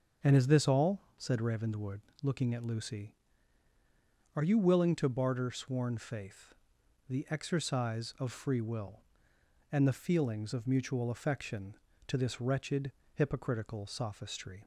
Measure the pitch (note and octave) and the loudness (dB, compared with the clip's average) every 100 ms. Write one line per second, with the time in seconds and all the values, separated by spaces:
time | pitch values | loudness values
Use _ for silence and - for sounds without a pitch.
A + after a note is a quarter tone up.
0 | _ _ C#3+ C#3 B2+ D3+ - C3+ E3 G3+ | _ _ 6 6 8 6 6 4 4 0
1 | _ _ - B2 A#2 A2 A2+ G#2+ G#2 G2+ | _ _ -2 0 0 -2 -2 -2 -6 -8
2 | _ _ C#3 B2+ B2 A#2+ A#2 A2+ - G#2+ | _ _ -4 0 0 0 -2 -4 -4 -10
3 | G2+ _ _ _ _ _ _ _ _ _ | -10 _ _ _ _ _ _ _ _ _
4 | _ _ _ - D#3 A3 F3+ F3+ F3 D#3+ | _ _ _ -4 2 4 6 6 4 4
5 | C#3+ B2 C3 B2+ B2+ - - B2+ B2 A2+ | 0 2 0 0 -4 -6 -6 -4 -2 -4
6 | - A2 F#2+ - - - _ _ _ _ | -6 -10 -10 -16 -20 -20 _ _ _ _
7 | - C3 - - - E3+ - C3 A#2 A2+ | -6 -6 -4 -8 -2 -2 0 -2 -2 -4
8 | A2+ - C3 - - B2+ A2 A#2 F#2+ G#2 | -8 -6 -8 -4 -2 0 0 -6 -8 -14
9 | _ _ _ _ _ _ _ D3 C#3 B2 | _ _ _ _ _ _ _ 4 4 2
10 | - F3 C3 G#2+ G#2+ B2+ A2+ C3 B2+ B2+ | 0 2 2 -2 -4 -4 0 0 0 -2
11 | A#2+ A#2 D#3 C3+ - G#2+ G2 - _ _ | -2 -2 -2 -2 -4 -8 -10 -16 _ _
12 | - C3+ B2+ - B2 C3+ - C#3 C#3 _ | -4 0 0 -2 -2 -2 -2 -4 -4 _
13 | _ - D3 C3 - A2+ G#2 A2 G2+ - | _ -2 0 0 -2 -4 -4 -8 -10 -6
14 | A2+ - G#2 - - F#2+ | -6 -6 -12 -10 -12 -14